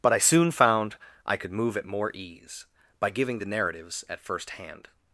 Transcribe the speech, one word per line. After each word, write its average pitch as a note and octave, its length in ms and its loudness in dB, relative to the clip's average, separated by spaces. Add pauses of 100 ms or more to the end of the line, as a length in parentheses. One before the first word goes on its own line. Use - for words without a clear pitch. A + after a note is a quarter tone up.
But B2 120 4
I A2 40 4
soon E3 340 4
found A2 440 4 (300)
I G2+ 120 0
could F2+ 140 -10
move G#2+ 260 -2
at - 80 -4
more G2+ 280 -4
ease, - 520 -16 (340)
by G2+ 100 0
giving A#2+ 300 -2
the F#2+ 80 -6
narratives F2 640 -4
at F2 120 -10
first - 320 -8
hand. D#2 360 -16 (260)